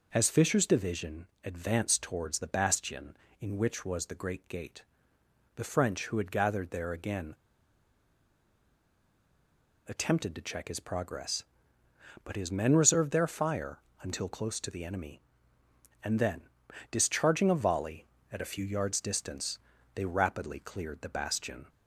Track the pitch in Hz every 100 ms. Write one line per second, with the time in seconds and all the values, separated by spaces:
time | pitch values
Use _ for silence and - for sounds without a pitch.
0 | _ 110 - - 160 214 - 147 92 87
1 | 82 80 87 _ - 87 90 113 95 -
2 | - 90 80 - 85 95 95 - - 67
3 | 71 - _ _ 104 101 117 - 95 87
4 | - 76 92 95 _ 87 73 - _ _
5 | _ _ _ _ _ - 113 - 127 92
6 | - 110 95 107 104 104 90 90 85 85
7 | 104 101 78 - _ _ _ _ _ _
8 | _ _ _ _ _ _ _ _ _ _
9 | _ _ _ _ _ _ _ _ - -
10 | - 165 95 85 - 87 - 85 - 90
11 | 90 71 67 - - _ _ _ _ _
12 | - - - 104 87 95 117 156 151 170
13 | 147 160 165 - 156 131 69 - _ _
14 | 92 - 92 - 110 - - 90 85 98
15 | 76 - _ _ _ _ _ _ - _
16 | 104 110 113 82 - _ - - - 113
17 | - - 156 165 196 170 104 80 78 80
18 | _ _ _ 101 - - 98 101 98 -
19 | 101 - - 71 - - _ _ _ -
20 | 95 90 92 - 90 71 - 101 78 73
21 | 85 73 76 - - 64 69 _